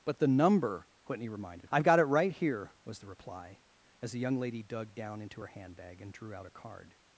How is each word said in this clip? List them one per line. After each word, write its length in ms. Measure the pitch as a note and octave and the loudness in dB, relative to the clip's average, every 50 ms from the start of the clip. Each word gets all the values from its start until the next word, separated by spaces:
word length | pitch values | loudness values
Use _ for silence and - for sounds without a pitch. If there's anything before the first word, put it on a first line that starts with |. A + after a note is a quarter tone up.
| _ | _
"But 120 | - C#3 | -4 0
the 100 | _ D#3 | _ 4
number," 600 | C#3 C3 C3+ D3+ F#3 G#3 F#3+ C#3 G#2+ G2 E2+ - _ _ _ _ | 6 6 6 6 6 6 6 4 0 -2 -4 -10 _ _ _ _
Whitney 240 | - C3+ G#2+ A#2 A2+ | -10 -8 -6 -6 -8
reminded. 400 | G#2+ G2+ G2+ F2 F2 F2+ - - | -8 -8 -10 -10 -12 -14 -6 0
"I've 120 | - D3 D3+ | 0 4 6
got 160 | F3 E3 E3+ | 8 8 8
it 40 | D#3+ | 6
right 280 | C#3 C#3 D3+ F3+ G3 | 6 6 4 4 2
here," 400 | E3 - F3+ D#3 B2+ G#2 F#2+ - - _ _ | 0 0 0 0 0 -2 -6 -10 -14 _ _
was 140 | A#2 G#2+ - | -14 -14 -14
the 80 | - | -14
reply, 560 | G2 F#2 - - - F2+ F#2 F2+ F2 G2 _ _ _ _ _ _ _ _ _ | -18 -18 -16 -14 -14 -12 -12 -14 -16 -20 _ _ _ _ _ _ _ _ _
as 100 | - A#2 | -10 -8
the 80 | B2 A#2+ | -4 -4
young 200 | B2 B2+ C3+ B2+ | -2 0 0 0
lady 240 | B2+ B2 A#2 A2+ A2 | -2 -4 -6 -8 -10
dug 320 | G#2 A#2+ A2+ A2 G#2+ G#2 | -8 -8 -8 -8 -10 -10
down 260 | A#2 A2 G#2+ G#2+ G#2 | -10 -10 -8 -10 -10
into 200 | G#2 G2+ - A2+ | -12 -12 -12 -14
her 80 | G#2+ | -14
handbag 540 | - - G2+ F#2+ F2+ F2 F2+ F2+ F2 F2+ F2+ | -14 -14 -16 -16 -16 -16 -16 -16 -18 -16 -14
and 120 | G2+ G2+ G2+ | -16 -16 -14
drew 200 | - A2+ A2 G2+ | -14 -14 -12 -12
out 120 | F#2 F#2+ | -12 -14
a 60 | F2 | -16
card. 440 | _ - - A2+ G2+ F#2 F2 F#2 - _ _ _ _ | _ -16 -16 -16 -16 -16 -18 -20 -20 _ _ _ _